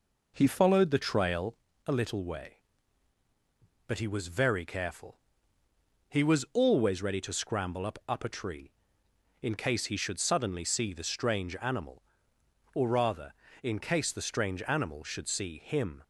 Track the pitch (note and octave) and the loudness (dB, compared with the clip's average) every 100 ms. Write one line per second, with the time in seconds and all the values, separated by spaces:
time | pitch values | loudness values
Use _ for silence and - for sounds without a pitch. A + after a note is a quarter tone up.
0 | _ _ _ - C#3 - F#3 F#3+ F#3 C#3 | _ _ _ 4 4 6 6 6 6 2
1 | - G#2+ F2+ F2 G2 - _ _ - C3 | 2 2 2 2 -2 -8 _ _ -2 0
2 | A2 G#2 F2 D#2 C2+ _ _ _ _ _ | 0 -2 -4 -6 -10 _ _ _ _ _
3 | _ _ _ _ _ _ _ _ - A2+ | _ _ _ _ _ _ _ _ -6 -4
4 | A2 G2+ E2+ E2+ C3 G2 E2 F#2+ F2+ - | -2 -2 -4 0 2 2 -4 -4 -4 -6
5 | - - _ _ _ _ _ _ _ _ | -18 -20 _ _ _ _ _ _ _ _
6 | _ D3 D3 D#3 - A#3+ C4 F3+ G#2+ F#2 | _ 2 4 4 2 4 6 6 4 2
7 | G2 F#2+ F#2+ F#2 - G#2+ F#2 F2+ G2+ - | -2 -2 -4 -6 -2 -2 -2 -4 -6 -6
8 | - A#2+ - - G2 D2 C#2 _ _ _ | -6 -4 -4 -6 -8 -8 -14 _ _ _
9 | _ _ _ _ A#2+ G#2+ C3+ A#2 - G2 | _ _ _ _ -6 -2 0 0 -2 -4
10 | - F#2+ - F3 A2+ F2 E2+ - A2 E2 | -4 -4 0 0 0 -4 -4 -2 -2 -4
11 | E2 - A#2+ G#2 F2+ F#2 B2 B2 C#2+ C2 | -8 -2 0 0 -2 -6 -4 -4 -6 -16
12 | _ _ _ _ _ _ _ - B2 B2 | _ _ _ _ _ _ _ 0 2 4
13 | A#2 F2 C#2+ - - - C3 G#2+ - E3+ | 2 -2 -10 -16 -20 -6 -4 -2 0 0
14 | - - - - G2+ F#2 - D3+ G2 D2+ | 0 -4 -4 -2 0 -2 -2 -2 -2 -6
15 | - - D#2 - F#2+ D#2 - D3+ G#2 C#2 | -10 -8 -6 -4 -6 -8 -4 -2 -2 -6